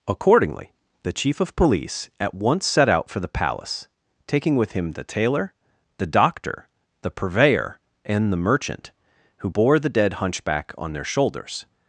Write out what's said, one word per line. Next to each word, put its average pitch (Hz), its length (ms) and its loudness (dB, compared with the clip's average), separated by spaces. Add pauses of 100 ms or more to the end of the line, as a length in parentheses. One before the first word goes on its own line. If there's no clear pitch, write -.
Accordingly, 104 640 2 (300)
the 90 100 -4
chief - 260 -2
of 185 160 -4
police 104 540 0 (100)
at - 140 -2
once 113 320 0
set 139 240 4
out 85 200 0
for - 120 -6
the 87 80 -4
palace, - 600 -6 (380)
taking 147 300 0
with 117 160 2
him 85 220 -2
the 65 100 -10
tailor, 139 500 -2 (440)
the 98 80 -4
doctor, - 640 0 (340)
the 87 100 -4
purveyor, 98 680 2 (260)
and 104 260 0
the 90 60 0
merchant, 101 540 -2 (460)
who 101 120 -4
bore 117 320 2
the 147 100 -2
dead 107 260 2
hunchback 82 600 -4
on 80 160 -8
their 71 120 -8
shoulders. - 640 -4 (220)